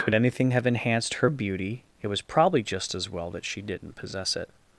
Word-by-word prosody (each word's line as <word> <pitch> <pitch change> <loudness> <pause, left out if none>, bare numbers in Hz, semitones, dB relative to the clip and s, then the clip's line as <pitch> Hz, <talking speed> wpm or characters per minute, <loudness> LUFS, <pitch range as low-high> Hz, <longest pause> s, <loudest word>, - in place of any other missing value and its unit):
Could 110 - +3
anything 125 +3 +4
have 125 0 +2
enhanced 115 -1 +2
her 125 - +4
beauty, 105 -2 -3 0.2
it 105 - -3
was 100 0 -1
probably 155 - +4
just 95 -2 -3
as 90 +3 -3
well 85 -3 -6
that - - -9
she - - -4
didn't - - -9
possess 95 -1 -2
it. - - -7
110 Hz, 215 wpm, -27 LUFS, 95-125 Hz, 0.2 s, anything